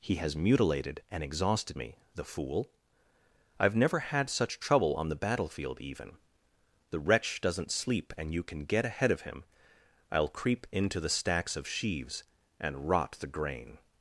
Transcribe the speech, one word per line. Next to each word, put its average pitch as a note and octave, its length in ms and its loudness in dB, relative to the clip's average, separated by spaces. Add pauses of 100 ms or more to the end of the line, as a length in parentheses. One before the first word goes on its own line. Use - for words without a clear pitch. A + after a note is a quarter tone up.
"He G2 120 0
has D#2+ 200 -4
mutilated D#2+ 760 2
and F2 120 -6
exhausted E2 540 -2
me, A#1 220 -10 (180)
the D2 80 -6
fool! D#2 480 -4 (880)
I've G2+ 160 4
never D3+ 240 4
had C#3 320 0
such - 300 -2
trouble F#2 340 6
on D#2 160 0
the D#2 60 0
battlefield D#2 680 -4
even. C2 360 -12 (720)
The D#2+ 80 -2
wretch G2 420 4
doesn't F2+ 300 0
sleep - 440 -2
and D#2 160 -6
you E2+ 120 0
can D2 220 -8
get G#2+ 200 2
ahead A#2+ 260 2
of E2 120 2
him. - 220 -10 (680)
I'll D#2 180 2
creep - 420 -2
into G2 300 0
the D#2 80 -2
stacks - 480 0
of C#2+ 100 -8
sheaves D2+ 560 -6 (360)
and C#2+ 280 -6
rot E2+ 260 2
the - 140 -10
grain." C2+ 520 -8 (220)